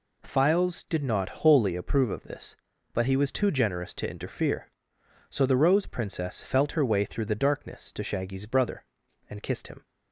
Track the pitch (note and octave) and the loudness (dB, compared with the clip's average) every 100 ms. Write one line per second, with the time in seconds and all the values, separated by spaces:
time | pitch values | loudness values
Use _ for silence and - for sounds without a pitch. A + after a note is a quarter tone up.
0 | _ _ - C3 C#3+ E3+ F3+ F3 - D#3 | _ _ -4 2 2 4 0 -2 -4 -2
1 | C3+ G#2+ F#2 - D#3 C#3+ G#2 F2 - C#3+ | 0 0 -2 2 6 6 6 -2 2 2
2 | A#2+ E2+ - - - - _ _ _ - | 2 -2 -8 -12 -12 -18 _ _ _ -2
3 | A#2+ C3+ C#3 - G3+ C3+ A2 F2+ F2 - | 0 2 0 2 0 2 0 -2 -6 -6
4 | - F2+ F2+ - D#3 E2 - _ _ _ | -6 -6 -10 -2 -2 -2 -6 _ _ _
5 | _ _ _ - C3+ B2+ D#3+ G3 - - | _ _ _ -2 2 4 4 2 0 -6
6 | G#2+ - F2+ - - C3 D3 - B2+ G2+ | -4 -4 -6 -6 -2 0 0 0 2 2
7 | G2+ - G#2+ G#2+ C#3 C#3+ - - - - | 0 -4 -2 0 0 -2 -6 -12 -10 -8
8 | G#2 F#2+ F#2+ F#2+ G#2+ C3 A#2 - _ _ | -4 -4 -4 -6 0 0 0 -4 _ _
9 | _ _ _ G#2 - A#2+ - - _ _ | _ _ _ -10 -4 -4 -4 -14 _ _
10 | _ | _